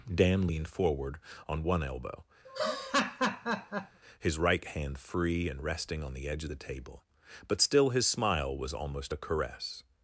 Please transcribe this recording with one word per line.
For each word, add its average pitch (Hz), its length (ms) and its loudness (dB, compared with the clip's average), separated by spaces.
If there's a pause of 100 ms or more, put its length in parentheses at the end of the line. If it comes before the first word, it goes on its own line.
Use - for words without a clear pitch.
(120)
Dan 92 340 6
leaned 78 240 0
forward 69 500 0 (300)
on 78 140 -2
one 87 200 2
elbow, 64 420 -6 (2000)
his 78 180 0
right 85 260 4
hand 69 340 -4
free 87 500 -2
and 67 140 -6
resting 78 420 -4
on 67 100 -8
the 67 140 -8
edge 73 160 -4
of 76 60 -6
the 73 80 -6
table, - 460 -12 (460)
but - 120 2
still 139 300 6
his 123 160 2
smile 78 500 2
was 67 180 -4
almost 69 380 -4
a 76 40 -2
caress. - 680 -4 (180)